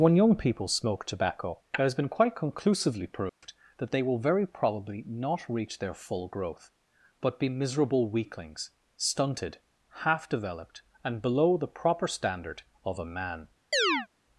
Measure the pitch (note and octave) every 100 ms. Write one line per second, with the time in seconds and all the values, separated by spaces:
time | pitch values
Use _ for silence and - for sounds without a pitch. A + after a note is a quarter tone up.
0 | D#3+ E3+ A3 G#3+ C3 - F#2+ - A2+ G2
1 | - G2 F#2 - F2+ E2 _ - C3+ B2
2 | C#3+ - A#3 - D3+ - G3+ G3+ D#3 G#2+
3 | - - F#2 _ - _ _ - A#2+ C3+
4 | C3 A#2+ B2+ F#3+ F#3+ - A#2 G#2+ G#2 G#2
5 | - A#2 C3+ E3+ - A#2 G#2+ - G2 E2+
6 | - F#2+ F2+ G2+ F2+ D#2 - _ _ _
7 | _ _ C3 - C3+ B2+ C3+ C#3 C3+ C3
8 | A2+ A2+ A2 - D#2+ D#2 - _ _ _
9 | - - C#3 C3 E2+ - _ _ _ -
10 | D#3+ D#3+ - B2+ G2+ E2 - - _ _
11 | C3 A#2 B2 B2+ E3 F3+ - - E3 E3+
12 | F3+ - G#2 F#2 E2+ D#2 _ _ F#2+ F#2
13 | E2 E2+ F#2 A#2 A#2 _ _ - G#4 D4
14 | A3 _ _